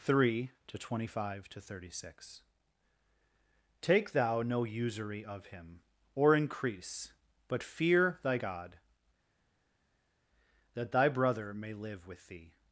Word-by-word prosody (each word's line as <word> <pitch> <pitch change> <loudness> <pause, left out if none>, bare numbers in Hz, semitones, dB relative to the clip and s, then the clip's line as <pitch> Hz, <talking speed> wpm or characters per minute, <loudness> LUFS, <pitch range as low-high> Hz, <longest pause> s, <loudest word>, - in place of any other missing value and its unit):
Three 130 -3 +3 0.2
to - - -12
twenty 115 -1 -5
five 100 -2 -7
to 100 - -14
thirty 95 -4 -11
six - - -17 1.4
Take 200 +6 +4
thou 115 -1 +2
no 120 +1 0
usury 110 -2 -5
of 100 -2 -12
him, 85 -2 -18 0.3
or 150 +3 +8
increase: 125 -10 -2 0.4
but - - -2
fear 175 +2 +3
thy 130 -2 +1
God; 90 -5 -7 2.0
that 120 0 -6
thy 130 +3 +6
brother 125 -7 0
may 110 +1 -9
live 105 -4 -11
with 90 -1 -16
thee. 85 -3 -18
110 Hz, 125 wpm, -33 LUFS, 100-130 Hz, 2.0 s, or